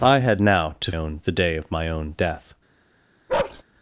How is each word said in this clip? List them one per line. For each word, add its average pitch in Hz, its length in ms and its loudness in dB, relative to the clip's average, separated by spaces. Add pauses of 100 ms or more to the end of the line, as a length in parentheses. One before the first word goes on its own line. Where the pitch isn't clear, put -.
I 131 160 6
had 117 240 2
now 92 400 2
to - 160 -6
own 78 260 -6
the - 100 -2
day 85 240 0
of 80 160 -8
my 82 180 -2
own 78 280 -6
death. - 380 -4 (1300)